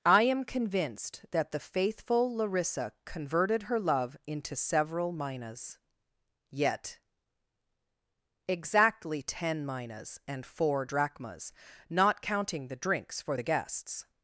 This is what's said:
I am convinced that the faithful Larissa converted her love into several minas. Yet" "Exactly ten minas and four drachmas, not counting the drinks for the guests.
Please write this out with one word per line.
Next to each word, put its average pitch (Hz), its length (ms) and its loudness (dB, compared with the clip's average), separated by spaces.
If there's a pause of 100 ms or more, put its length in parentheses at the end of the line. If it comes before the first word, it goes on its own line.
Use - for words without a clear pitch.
I 190 180 8
am 262 220 2
convinced 185 840 -2
that 160 220 0
the 151 80 -2
faithful 233 760 0
Larissa 185 580 0 (120)
converted 175 580 0
her 226 160 0
love 139 460 2
into 147 300 -6
several 165 560 0
minas. 131 640 -6 (720)
Yet" 135 500 -2 (1500)
"Exactly 180 720 2
ten 160 440 -4
minas 123 600 -8
and 135 200 -8
four 143 400 0
drachmas, 127 680 -2 (380)
not 190 320 4
counting 196 460 -4
the 127 80 -6
drinks 165 460 -4
for 139 180 -2
the 123 80 -4
guests. - 600 -2 (200)